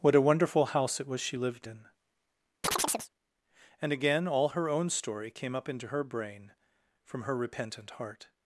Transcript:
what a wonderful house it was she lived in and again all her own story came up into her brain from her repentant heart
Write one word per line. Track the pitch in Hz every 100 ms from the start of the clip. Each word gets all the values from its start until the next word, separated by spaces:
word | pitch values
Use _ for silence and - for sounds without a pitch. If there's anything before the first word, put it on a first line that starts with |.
what | 147
a | 139
wonderful | 139 160 170 160 135
house | 147 131 -
it | 139
was | 127
she | -
lived | 127 123 120
in | 113 110 110 _ _ _ _ _ _ _ - - - - - _ _ _ _ _ - _
and | 151
again | 143 143 151 180
all | 135 147
her | 175 160
own | 147 175
story | - - 107 110
came | - 131
up | 131 -
into | 131 117
her | 143
brain | 139 120 107 101 101 _ _ _ _ _
from | _ 131
her | 117 127
repentant | 120 - 113 - 104
heart | - 113 107 - _